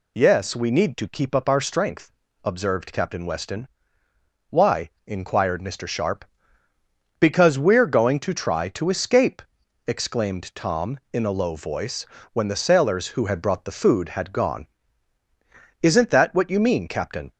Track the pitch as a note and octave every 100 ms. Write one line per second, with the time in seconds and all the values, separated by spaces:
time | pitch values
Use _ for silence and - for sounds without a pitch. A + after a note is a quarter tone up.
0 | _ G#2+ D3 D3+ - A#2+ A#2 B2+ G3 -
1 | A2 - C3+ C3+ C#3 C#3 C#3 - G3+ -
2 | - _ _ _ G#2 F2+ G2 F#2 - -
3 | F2 F#2 F2 D#2+ - G2+ C3+ _ _ _
4 | _ _ _ _ _ D3+ G3 E2+ E2+ _
5 | - G2+ F#2 G#2+ F#2+ F2+ F#2+ - F2+ -
6 | E2 - - _ _ _ _ _ _ _
7 | _ _ E3 E3+ F3 C3+ D#3 A#3 G#3+ B2
8 | A#2 C#3+ - F3 - D#2+ F2 - E3 F#3+
9 | - B3 C4 - - _ _ _ - A#2
10 | - A#2+ G#2 F#2 - - G2+ D#2+ F2+ C3+
11 | _ A#2+ G#2+ F#2+ F2+ D#2+ - D2 G#2+ -
12 | - - - A#2 G#2 G2+ - F3+ C3 F#2
13 | - - G2+ F#2+ G2+ F2+ - - G#3+ A2
14 | E2+ - F2+ A#2 F#2 A1+ - _ _ _
15 | _ _ _ _ _ _ _ _ E3 F#3
16 | A#3+ C3 - F3+ F#3 G3 A3+ D#3+ E2 -
17 | E2 - C#2+